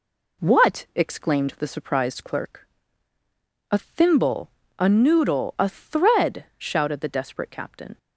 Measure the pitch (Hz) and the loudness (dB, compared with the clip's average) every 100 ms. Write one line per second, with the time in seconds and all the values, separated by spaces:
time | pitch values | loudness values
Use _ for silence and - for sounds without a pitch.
0 | _ _ _ _ 165 269 494 - - - | _ _ _ _ 2 4 4 0 -8 -4
1 | - - - 143 139 - 147 - - 139 | -4 -4 -2 0 -2 -4 -8 -8 -4 -2
2 | 127 - - 113 - - _ _ _ _ | -2 -6 -8 -8 -8 -16 _ _ _ _
3 | _ _ _ _ _ _ _ 208 _ - | _ _ _ _ _ _ _ -4 _ 0
4 | 349 302 147 113 - _ _ - 190 208 | 4 4 2 -2 -10 _ _ -2 2 4
5 | 262 330 247 139 110 - 196 - _ 311 | 4 2 2 0 -2 -2 -2 -4 _ 0
6 | 381 466 160 175 - _ - 165 147 147 | 2 2 0 -4 -18 _ -4 -2 -2 -4
7 | 147 131 135 - - - - - - - | -4 -6 -6 -10 -10 -10 -14 -14 -18 -18
8 | _ | _